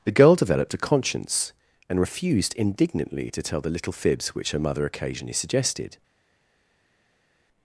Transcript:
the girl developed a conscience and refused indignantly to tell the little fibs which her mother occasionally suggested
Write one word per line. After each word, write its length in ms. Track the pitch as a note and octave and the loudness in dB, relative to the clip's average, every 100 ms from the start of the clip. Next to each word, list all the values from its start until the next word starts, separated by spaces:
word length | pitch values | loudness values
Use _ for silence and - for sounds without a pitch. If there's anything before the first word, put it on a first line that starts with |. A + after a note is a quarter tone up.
the 80 | - | 2
girl 240 | G#2 C#3+ | 8 8
developed 380 | F3 G2+ C#2 - | 8 4 2 0
a 60 | - | -4
conscience 720 | - C#3+ - A#1 - - - _ _ _ _ | 0 0 0 -6 -4 -4 -4 _ _ _ _
and 120 | F#2 | 0
refused 560 | F2+ - F3+ A#2+ - | 0 -2 0 0 0
indignantly 760 | - G#2 G2 D#3+ E2+ C#2 C#2+ A#1+ | -2 -2 0 0 0 -4 -6 -6
to 140 | - | -6
tell 180 | - D#2+ | -4 -4
the 80 | D#2+ | -2
little 240 | E2+ - | -4 -6
fibs 360 | - - C#2 - | 0 0 0 -4
which 200 | - - | -6 -4
her 80 | D2+ | -2
mother 260 | D2+ C#2+ | -2 -2
occasionally 500 | D2 - C2+ B1+ B1+ | -4 -4 -8 -8 -6
suggested 640 | - E2+ C3 B2+ - - - _ _ _ _ _ _ _ _ _ _ _ _ _ _ _ _ | -6 -2 -2 -2 -4 -10 -14 _ _ _ _ _ _ _ _ _ _ _ _ _ _ _ _